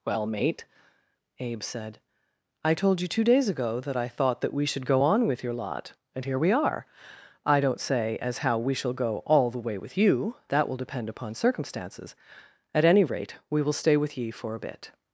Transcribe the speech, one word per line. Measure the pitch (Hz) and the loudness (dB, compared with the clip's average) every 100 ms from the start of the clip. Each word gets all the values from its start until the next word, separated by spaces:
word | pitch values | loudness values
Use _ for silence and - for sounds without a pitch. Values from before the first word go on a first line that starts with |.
"Well, | - 113 | -4 -4
mate," | 107 107 135 160 - _ _ _ _ _ _ _ | -2 0 -2 -2 -14 _ _ _ _ _ _ _
Abe | 123 113 | -8 -6
said, | - 117 110 107 _ _ _ _ _ _ | -8 -8 -10 -12 _ _ _ _ _ _
"I | 156 | 0
told | 160 196 180 | 2 2 2
you | 175 | 0
two | - | 0
days | 226 262 240 | 4 4 2
ago | 139 120 117 | -2 -2 -2
that | 135 | -2
I | 127 120 | -4 -4
thought | - 131 120 | 0 0 2
that | 135 | -2
we | 139 | 0
should | 143 139 131 | -2 -4 2
go | 131 | 4
on | 143 214 214 | 4 4 2
with | 123 | -2
your | 123 | -4
lot, | 120 98 73 - - _ | -4 -6 -6 -10 -20 _
and | 131 | -8
here | 131 131 | -4 0
we | 165 | 2
are. | 247 302 - - _ - - - _ | 2 0 -4 -10 _ -20 -20 -20 _
I | - 143 | 2 2
don't | 135 - | 2 -2
say | - 127 113 113 | 0 0 0 -2
as | 123 120 | -4 -2
how | 143 117 | 0 2
we | 120 | 0
shall | 135 131 | -2 -4
go | 127 120 107 - | -2 -2 -4 4
all | 151 123 | 4 4
the | 120 | -2
way | 113 101 | -6 -6
with | - - | -6 2
you; | 214 123 175 - _ | 4 4 0 -8 _
that | 143 - | 0 0
will | 127 | -4
depend | 127 131 110 | -4 -6 -6
upon | - 117 | -6 -8
circumstances; | 113 240 254 135 110 92 - - - _ - - _ _ | 0 0 0 -6 -8 -10 -12 -16 -18 _ -20 -20 _ _
at | 156 160 | 2 6
any | 202 | 6
rate | 165 95 101 - _ | 4 -2 -6 -12 _
we | 151 | -2
will | 143 | 0
stay | 143 160 151 | 0 2 2
with | 147 - | 2 -4
ye | 113 | -8
for | 107 110 | -8 -8
a | 113 | -8
bit. | - - - _ _ | -10 -12 -20 _ _